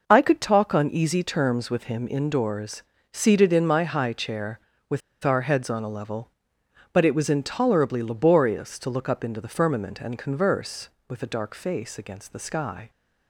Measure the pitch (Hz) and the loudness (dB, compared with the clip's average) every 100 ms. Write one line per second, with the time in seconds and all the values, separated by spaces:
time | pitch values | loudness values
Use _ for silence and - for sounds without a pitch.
0 | _ 220 294 320 - 202 208 160 147 165 | _ 6 6 0 4 2 4 0 0 0
1 | 160 180 175 - 135 120 117 120 - 113 | 0 0 -2 0 0 0 -2 -6 -4 -6
2 | 120 139 147 147 107 104 107 - _ _ | -4 -4 -2 -2 -2 -4 -8 -14 _ _
3 | _ - 226 202 196 170 165 151 170 151 | _ 0 4 6 6 6 4 0 0 -2
4 | 123 113 - 110 104 113 _ _ _ 143 | -2 -4 -8 -6 -8 -10 _ _ _ -8
5 | _ _ 143 131 127 139 123 113 110 104 | _ _ 0 0 0 -2 -2 -6 -6 -8
6 | 107 107 117 _ _ _ _ _ _ 180 | -8 -10 -10 _ _ _ _ _ _ 4
7 | 165 143 147 147 131 - 254 185 135 123 | 4 2 2 0 0 0 2 4 2 -2
8 | 113 113 160 175 127 92 - - 139 127 | -4 2 6 6 4 0 -8 -10 -6 -4
9 | - 123 117 110 110 - 165 127 95 - | -4 -4 -4 -6 -8 0 0 0 -6 -8
10 | 113 120 - 135 190 139 - - - _ | -10 -8 -6 -2 0 0 -4 -14 -16 _
11 | _ 127 - 117 107 - 180 156 123 - | _ -10 -6 -6 -6 -8 -6 -6 -8 -14
12 | 104 95 - 117 - 160 135 92 113 _ | -14 -14 -14 -14 -8 -6 -6 -10 -16 _
13 | _ _ | _ _